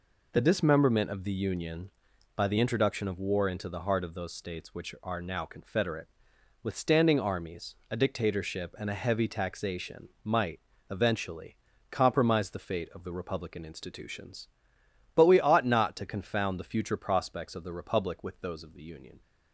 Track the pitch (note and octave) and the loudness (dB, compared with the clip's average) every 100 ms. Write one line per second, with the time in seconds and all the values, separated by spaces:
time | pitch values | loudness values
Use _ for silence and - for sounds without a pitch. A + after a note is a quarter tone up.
0 | _ _ _ A#2+ B2+ G3 D3+ C#3+ C#3 A2 | _ _ _ 2 4 4 6 6 6 4
1 | G#2 G2+ F#2+ F#2+ G2 F#2 E2+ E2 F#2+ _ | 2 -4 -4 -2 0 -2 -4 -8 -10 _
2 | _ _ _ - G2+ G#2 B2 A#2 G#2 - | _ _ _ -2 0 2 2 2 2 2
3 | G2 F2+ G2 G2+ G2 F2+ F#2 E2+ F2+ F#2+ | -6 -4 0 2 2 -2 -6 -6 0 0
4 | F2 E2+ E2+ - F2+ E2 - E2+ - - | 0 -8 -8 -10 -10 -10 -10 -12 -12 -12
5 | F#2 F2 F2 F#2 E2 - - A2+ F#2 D#2+ | -8 -8 -4 -6 -6 -12 -4 -2 -2 -4
6 | - _ _ _ _ _ - - - D#3 | -12 _ _ _ _ _ -8 -6 2 4
7 | E3 C#3+ A2+ F2+ E2 E2+ - - _ A#2 | 6 4 2 -2 -6 -12 -16 -20 _ 0
8 | C3+ - A2 G2+ F2+ F#2+ F2 - G#2 G2+ | 0 2 0 0 -4 -6 -8 -6 -6 -2
9 | A#2+ A2+ A2 - F#2+ - G2+ F2+ - - | 0 2 0 0 -4 -2 -4 -4 -8 -14
10 | - _ G#2+ A2+ F#2+ - _ _ _ F#2+ | -18 _ -2 0 0 -6 _ _ _ 0
11 | A#2 A#2 - D#2+ - _ _ _ _ - | 2 0 -6 -12 -14 _ _ _ _ 2
12 | B2+ C3+ A#2 A2 G2 - - F2+ E2 F2+ | 4 4 4 4 0 -8 -6 -6 -6 -10
13 | F2+ F2 F2+ F#2+ E2+ E2+ D#2+ - F#2 - | -8 -8 -6 -8 -6 -10 -12 -12 -14 -12
14 | G#2+ - F#2 - - _ _ _ _ _ | -12 -12 -14 -18 -20 _ _ _ _ _
15 | _ - E3 F#3 C#3+ E3 B2 A#2 G#2 - | _ 4 8 8 8 4 6 4 2 -2
16 | - G#2 - G#2+ G2 F#2 - A2 G#2 G2+ | -8 -8 -4 -2 -2 -2 -4 -4 -2 -4
17 | - F#2 - F2 D#2+ F#2 F2 F2 - A2 | 0 0 0 -10 -10 -10 -10 -10 0 0
18 | F#2 E2 F#2 - F#2 D#2+ D#2+ D2+ D#2 D2+ | 0 -6 -10 -8 -8 -8 -12 -16 -14 -14
19 | B1+ - _ _ _ | -18 -20 _ _ _